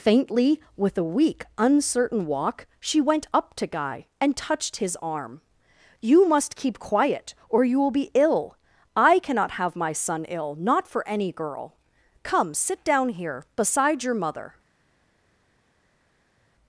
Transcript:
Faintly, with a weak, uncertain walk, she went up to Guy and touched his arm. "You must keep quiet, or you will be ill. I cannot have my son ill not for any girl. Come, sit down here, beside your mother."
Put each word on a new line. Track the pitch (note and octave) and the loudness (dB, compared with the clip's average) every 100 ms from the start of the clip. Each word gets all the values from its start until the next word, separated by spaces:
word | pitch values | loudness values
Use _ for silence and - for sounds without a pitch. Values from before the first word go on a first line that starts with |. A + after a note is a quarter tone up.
Faintly, | A3+ A#3 C4 A#3 B3+ D4+ - | 6 4 2 0 2 0 -4
with | - G3 - | -2 -2 0
a | |
weak, | E3 G3 D#4 - - - | -2 2 0 0 -14 0
uncertain | A#3+ D4 C#4 A#3+ A#3+ A#3 D#3+ | 4 4 2 -2 0 -2 -2
walk, | C#3 E3+ - - _ | -2 -2 -4 -20 _
she | - D#4 | -2 0
went | C4+ D#4 - | 2 0 0
up | D4+ - - | -2 -2 -8
to | F#3 | -6
Guy | D#3+ C#3+ B2+ - _ | -4 -6 -8 -14 _
and | C#4+ | -2
touched | C4+ - D#4 - - | -2 -4 -4 -4 -6
his | F#3+ F3 | -6 -6
arm. | E3 D#3 A#2 C3+ _ _ _ _ _ _ | -6 -6 -8 -16 _ _ _ _ _ _
"You | A3+ D#4+ F#4+ | 4 6 6
must | D4 - - | 4 0 -6
keep | C4+ - | -6 -6
quiet, | - G#3 C4+ D#3 - - _ | -2 0 0 -2 -8 -20 _
or | A3+ B3+ | 2 2
you | C4 | 2
will | C#4 | 2
be | C4 C4+ | 0 0
ill. | B3+ D#4 G#3 A2+ _ _ _ _ - | 2 4 2 -2 _ _ _ _ 2
I | C#4 F4+ | 4 4
cannot | E4 A#3 F#3+ | 2 -2 -2
have | - F3+ F3 | -2 -4 -2
my | D#3+ | -4
son | D#3 - D#3+ D#3+ | -4 -4 -6 -6
ill | E3+ D3+ D3+ | -6 -8 -4
not | F#3+ D#4+ - | 0 0 0
for | A#3+ - | -8 -4
any | G#3 F#3+ | -4 -4
girl. | - D#3 B2+ A#2+ _ _ _ _ _ | -4 -8 -8 -14 _ _ _ _ _
Come, | - F#4 F#3+ | -2 0 0
sit | D3 - F#4+ - | -4 -4 -4 0
down | C#4 B3+ | 0 0
here, | F3 E3+ C3 - - | -4 -8 -8 -10 -4
beside | G3+ C#4+ C#4 D#4 | 0 2 0 0
your | B3 | -2
mother." | A#3 D#3+ C#3+ G2 _ _ _ _ _ _ _ _ _ _ _ _ _ _ _ _ _ _ _ _ _ | -2 -4 -6 -16 _ _ _ _ _ _ _ _ _ _ _ _ _ _ _ _ _ _ _ _ _